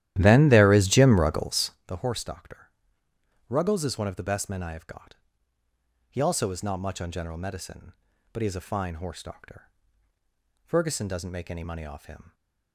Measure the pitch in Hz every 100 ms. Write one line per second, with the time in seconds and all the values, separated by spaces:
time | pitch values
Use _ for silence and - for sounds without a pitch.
0 | _ 98 95 123 156 113 101 104 95 127
1 | 135 98 78 - - - - _ _ 92
2 | 123 113 - - _ - _ _ _ _
3 | _ _ _ _ _ 127 175 208 147 -
4 | 101 95 92 101 - 95 85 80 - -
5 | _ _ _ _ _ _ _ _ _ _
6 | _ 120 156 170 104 90 104 92 95 -
7 | 87 85 82 82 95 92 - - 87 _
8 | _ _ _ 113 110 90 - 104 90 82
9 | 90 - 82 - - - _ _ _ _
10 | _ _ _ _ _ _ _ 165 160 -
11 | 101 90 90 90 85 87 85 82 76 73
12 | - 78 87 _ _ _ _